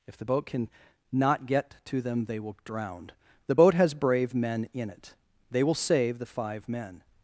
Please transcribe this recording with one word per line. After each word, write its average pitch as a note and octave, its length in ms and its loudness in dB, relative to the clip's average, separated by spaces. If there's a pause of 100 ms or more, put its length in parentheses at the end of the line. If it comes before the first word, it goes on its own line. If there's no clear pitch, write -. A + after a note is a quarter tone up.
If - 100 -18
the A2+ 80 -10
boat C3 220 0
can A#2+ 240 -4 (420)
not C3+ 340 2
get C3+ 300 -2 (100)
to C3 160 -4
them, A#2+ 240 -2
they A2 140 -6
will G#2+ 240 -12
drown. F#2+ 480 -10 (360)
The C3+ 80 0
boat E3+ 220 8
has E3+ 180 4
brave B2+ 420 0
men A2+ 380 -2
in A#2 160 -6
it. - 280 -16 (360)
They B2 120 0
will D#3 120 2
save A#2+ 440 2
the A#2+ 80 -8
five G#2+ 420 -8
men. G2+ 360 -8 (200)